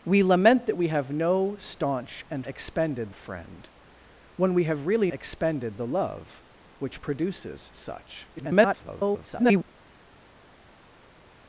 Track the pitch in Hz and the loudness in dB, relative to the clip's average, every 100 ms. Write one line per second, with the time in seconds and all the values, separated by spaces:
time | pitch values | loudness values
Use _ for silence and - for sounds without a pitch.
0 | 170 202 185 180 208 254 - 170 170 151 | 4 4 6 8 8 6 2 0 0 0
1 | 131 147 165 190 196 202 - - 143 131 | -2 -2 2 2 0 -4 -12 -4 -2 -2
2 | 131 - - 143 123 - - - 160 123 | -6 -14 -10 -8 -8 -10 -6 -2 -2 -2
3 | 110 98 - 92 82 85 - - - - | -6 -10 -12 -12 -12 -18 -20 -20 -20 -20
4 | - - - - 185 180 160 151 143 226 | -20 -20 -18 0 2 2 2 0 0 2
5 | 190 139 - - 160 151 117 101 120 170 | 2 -2 -10 -2 -2 0 -4 -6 -4 -2
6 | 135 101 85 - - - - - 135 - | -2 -6 -14 -20 -20 -20 -20 -8 -8 -6
7 | - 139 180 180 101 69 - - - - | -6 -2 -2 -4 -12 -12 -16 -14 -12 -12
8 | - - - - 143 180 202 - - 98 | -14 -20 -16 -12 2 4 4 2 -8 -4
9 | 101 202 - - 240 196 - - - - | -2 -2 -8 2 4 4 0 -18 -20 -20
10 | - - - - - - - - - - | -20 -20 -20 -20 -20 -20 -20 -20 -20 -20
11 | - - - - | -20 -20 -20 -20